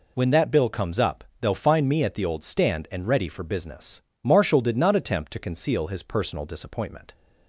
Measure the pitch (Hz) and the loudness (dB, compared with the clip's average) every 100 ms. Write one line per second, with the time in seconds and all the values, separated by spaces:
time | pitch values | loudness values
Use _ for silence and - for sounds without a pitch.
0 | _ - 127 151 143 143 120 - 92 92 | _ -2 4 4 4 4 2 0 -2 2
1 | 107 - - _ 113 95 151 160 135 151 | 0 0 -18 _ -2 2 2 2 2 0
2 | 107 - 90 80 - - 151 80 78 92 | -2 -2 -4 -2 -2 0 0 0 -6 -6
3 | 95 135 85 - 82 95 78 67 - - | -2 0 -2 -6 -6 -6 -6 -8 -8 -8
4 | _ _ 117 175 202 147 117 113 175 202 | _ _ 4 4 6 4 2 2 2 2
5 | - 90 73 - - 85 - 104 80 95 | 0 -4 -4 -8 -6 -4 -2 -2 -2 -6
6 | - 110 95 80 76 80 - - 98 - | -4 -2 -2 -6 -6 -8 -8 -8 -8 -10
7 | - - _ _ | -18 -20 _ _